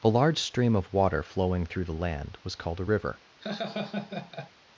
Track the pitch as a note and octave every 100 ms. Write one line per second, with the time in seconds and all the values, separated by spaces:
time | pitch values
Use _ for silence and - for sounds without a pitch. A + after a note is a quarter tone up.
0 | A2+ A2+ D3+ D#3 - - A#2+ G#2+ F#2 G2
1 | F#2+ D#2 D2+ G2 F#2 F2+ E2+ F#2 F2 D#2+
2 | F2 D2+ D2 - F#2+ - E2+ E2+ F#2+ G#2
3 | C#2 - - - G#3+ G3+ G#3+ G#3 - G3+
4 | - F3+ - - C#3 - -